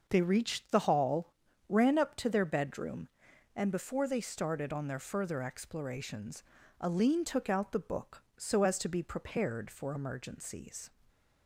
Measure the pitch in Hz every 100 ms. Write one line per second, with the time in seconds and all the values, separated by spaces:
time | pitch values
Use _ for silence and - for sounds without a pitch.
0 | _ 190 175 202 233 - _ 208 - 151
1 | 131 151 - _ _ _ - 208 247 302
2 | 285 - 240 202 175 151 143 - - 143
3 | 165 _ - - _ - 202 180 - 254
4 | 277 254 - - 160 156 143 147 147 131
5 | - 202 190 147 127 - - 160 139 120
6 | - 110 104 - _ - - _ 180 175
7 | 240 330 330 254 - 190 202 202 - -
8 | - - _ _ - 208 196 185 175 175
9 | 165 165 - - 175 117 107 - 139 139
10 | 135 127 123 - - 82 - - - _
11 | _ _ _ _